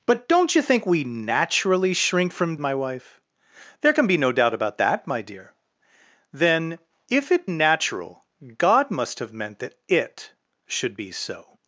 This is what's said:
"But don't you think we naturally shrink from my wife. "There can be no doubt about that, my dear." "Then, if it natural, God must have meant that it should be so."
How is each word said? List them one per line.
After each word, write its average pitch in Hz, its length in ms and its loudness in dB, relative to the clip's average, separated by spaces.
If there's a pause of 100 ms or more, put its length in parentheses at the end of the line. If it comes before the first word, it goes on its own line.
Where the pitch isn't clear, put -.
"But 240 220 2
don't 349 280 2
you 320 60 6
think 247 240 2
we 175 180 2
naturally 131 880 0
shrink 180 400 0
from 165 260 -4
my 139 140 -4
wife. 131 460 -8 (600)
"There 302 120 4
can 285 120 4
be 185 120 2
no 131 140 2
doubt 120 220 4
about 107 240 -4
that, 107 280 2
my 123 160 -4
dear." 98 320 -18 (800)
"Then, 165 460 0 (320)
if 277 220 0
it 349 160 0
natural, 156 760 0 (340)
God 220 320 2
must 127 300 -4
have 110 120 -8
meant 107 280 -10
that - 160 -10 (120)
it - 440 -2 (340)
should 110 320 -6
be 101 160 -12
so." - 380 -12 (180)